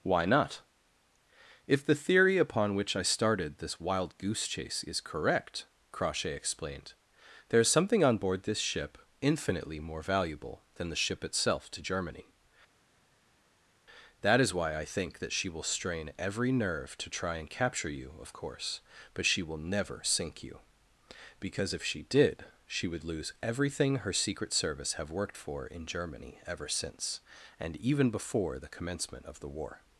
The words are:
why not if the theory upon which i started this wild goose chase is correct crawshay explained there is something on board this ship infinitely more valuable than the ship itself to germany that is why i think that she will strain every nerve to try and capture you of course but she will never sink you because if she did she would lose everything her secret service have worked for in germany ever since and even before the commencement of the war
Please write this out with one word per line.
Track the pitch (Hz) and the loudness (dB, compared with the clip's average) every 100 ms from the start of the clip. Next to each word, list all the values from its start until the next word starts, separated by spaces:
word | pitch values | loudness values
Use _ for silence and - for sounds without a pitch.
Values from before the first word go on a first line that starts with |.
why | - 90 | 4 4
not | 85 139 - - _ _ _ _ _ _ _ _ - - - | 6 4 2 -4 _ _ _ _ _ _ _ _ -20 -20 2
if | 143 | 2
the | - | 6
theory | 151 - 185 185 190 | 2 6 6 8 6
upon | - 113 104 | 4 4 4
which | 98 101 | 2 2
i | 101 | 0
started | - - 110 104 78 76 | 0 4 4 4 -2 -6
this | 80 - | -8 -4
wild | 85 95 90 - | 0 0 0 -4
goose | 95 110 - | -2 -2 -2
chase | - 65 - | -4 -6 -6
is | - - | -4 -6
correct | - - 95 170 - - - _ _ | -4 0 2 2 -2 -12 -14 _ _
crawshay | - 87 76 87 | -2 -2 0 -4
explained | 71 - - 76 67 - - _ _ - - _ | -4 -4 -4 -6 -8 -14 -20 _ _ -20 -20 _
there | 117 | 6
is | 113 | 8
something | 156 190 226 | 6 6 6
on | 143 107 | 6 6
board | 95 95 | 2 0
this | - 107 | 0 -2
ship | - - 71 - _ _ | 0 -2 -4 -10 _ _
infinitely | 135 156 - 87 76 78 | 0 2 0 -2 -4 -8
more | 78 80 | -6 -6
valuable | 76 98 87 73 62 - _ | 2 2 2 -4 -10 -12 _
than | - 87 | -6 -4
the | |
ship | 76 - - | -2 -2 -2
itself | 80 - 120 78 - | -4 0 2 0 -2
to | - | -12
germany | 78 92 85 64 - _ _ _ - _ _ _ _ _ _ _ _ _ _ _ - - - _ | -2 -2 -2 -8 -18 _ _ _ -20 _ _ _ _ _ _ _ _ _ _ _ -20 -20 -20 _
that | 101 123 | 4 6
is | 120 | 6
why | 90 80 76 | 2 0 -2
i | |
think | 78 - 87 - | -4 -4 -4 -6
that | - | -6
she | - 98 | -4 -4
will | 80 | -6
strain | - - 92 82 76 - | -4 -2 -2 -4 -6 -6
every | 92 104 123 | -4 0 2
nerve | 131 101 78 65 - | 2 2 -2 -6 -10
to | - | -10
try | - 87 82 | -4 -4 -4
and | 78 | -8
capture | - 127 - 80 | 0 0 0 -6
you | 71 64 - | -6 -10 -14
of | - | -16
course | - 80 60 - - _ - - | -10 -10 -8 -8 -8 _ -20 -10
but | - 95 | -2 0
she | - | 0
will | 78 78 | -2 -6
never | 80 101 92 58 | -2 -2 -2 -4
sink | - - 82 - | 0 0 0 -8
you | - - _ _ _ _ _ - - - | -14 -14 _ _ _ _ _ -20 -20 -10
because | 92 - 95 | -6 -2 -2
if | 87 | -2
she | - - | -4 -6
did | - 135 117 - - _ | 2 6 6 4 -16 _
she | _ - 92 | _ -6 -4
would | 82 | -4
lose | 80 80 76 - | -4 -6 -6 -6
everything | 110 120 143 - 139 135 | -6 0 -2 2 2 2
her | 123 | 0
secret | 110 - 95 - | -2 -2 -2 -2
service | - 82 73 71 | 0 -2 -4 -6
have | - 76 | -6 -4
worked | 85 101 - | -4 -4 -6
for | - 71 65 | -8 -8 -8
in | 85 | -10
germany | 80 87 87 62 64 - - | -8 -6 -6 -8 -14 -14 -10
ever | 85 - | -8 -4
since | - - - - - _ - - - | -4 -4 -8 -8 -8 _ -20 -20 -10
and | 82 78 | -8 -4
even | 117 143 131 | 0 4 2
before | 104 - 117 85 65 | 2 -2 0 0 -4
the | - | -10
commencement | - 87 90 - - - | -8 -6 -6 -8 -8 -14
of | - | -12
the | 73 | -10
war | 71 71 - _ | -8 -10 -12 _